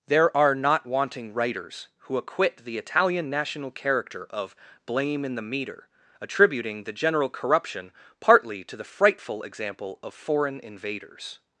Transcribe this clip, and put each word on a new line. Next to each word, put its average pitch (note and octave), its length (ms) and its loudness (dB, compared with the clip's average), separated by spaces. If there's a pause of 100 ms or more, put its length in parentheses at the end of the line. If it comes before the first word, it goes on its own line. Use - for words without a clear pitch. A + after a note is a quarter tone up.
There D#3+ 280 4
are C#3+ 200 6
not C#3+ 300 2
wanting B2 480 -2
writers G#2+ 540 -4 (120)
who C3 180 -4
acquit - 400 -2
the A2+ 200 -8
Italian F3 520 0
national C#3+ 420 -4
character A#2 580 -2
of G2+ 260 -8 (300)
blame C#3 380 -2
in C3 120 -6
the A#2 60 -6
meter, A2+ 460 -8 (320)
attributing A#2 640 2
the A2 80 -8
general D3+ 380 0
corruption B2 640 0 (280)
partly A2+ 440 4
to - 120 -12
the G#2+ 80 -12
frightful A#2+ 600 0
example G2+ 580 -8
of A2 120 -8
foreign C#3+ 460 -2
invaders. G#2 800 -10 (200)